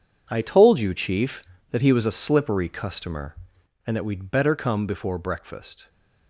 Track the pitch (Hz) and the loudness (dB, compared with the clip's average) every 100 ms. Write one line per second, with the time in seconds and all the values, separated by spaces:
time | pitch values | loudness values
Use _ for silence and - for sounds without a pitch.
0 | _ _ _ 117 113 190 226 170 101 90 | _ _ _ -6 2 8 8 8 0 -2
1 | - 92 131 - - - _ 120 139 123 | -2 0 -2 -6 -20 -20 _ 0 4 4
2 | 110 - - 147 147 98 85 - 101 - | 2 -4 0 0 2 -2 -2 -6 -10 -10
3 | 90 78 71 - - _ _ _ - 110 | -10 -8 -10 -14 -20 _ _ _ -8 -6
4 | 107 95 95 131 143 156 127 104 104 98 | -4 -8 -4 0 0 0 -2 -2 -2 -4
5 | 95 90 90 82 - - - - - _ | -4 -6 -6 -8 -10 -16 -16 -20 -20 _
6 | _ _ | _ _